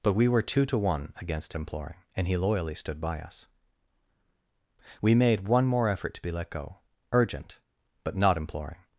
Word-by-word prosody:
But 105 - +4
we 115 +5 +5
were 120 -2 +4
two 140 +5 +2
to 130 - 0
one 85 -8 -1
against 80 -2 -4
imploring 75 +1 -8 0.2
and 95 -2 -1
he 90 0 +1
loyally 90 -4 0
stood 75 0 -5
by 80 -1 -3
us. - - -11 1.5
We 110 +2 +6
made 115 -5 +4
one 125 +4 +5
more 125 -3 +3
effort 100 -2 -2
to - - -13
be 85 - -4
let 85 0 -6
go, - - -9 0.3
urgent, 120 -4 +1 0.4
but - - -5
not 95 -2 +5
imploring. 75 +1 -8
95 Hz, 180 wpm, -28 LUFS, 80-115 Hz, 1.5 s, We